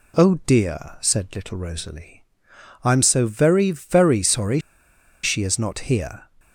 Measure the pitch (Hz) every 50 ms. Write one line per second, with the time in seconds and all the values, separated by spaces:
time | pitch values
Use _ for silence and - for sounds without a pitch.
0 | _ _ - - 170 190 185 151 - - 131 117 101 87 76 71 - - - -
1 | - - - 110 92 - - 101 - - 92 92 90 85 82 82 - - 78 78
2 | 78 - - _ _ _ _ _ _ _ - - - - - _ - 123 127 131
3 | 131 - - 131 123 113 107 - 151 156 180 196 196 190 170 - - _ - 180
4 | 180 165 127 104 92 - - 120 101 98 123 156 - _ _ _ _ _ _ _
5 | _ _ _ _ - - - - 101 95 - - 113 101 92 - - - 131 107
6 | 78 67 - - - _ _ _ _ _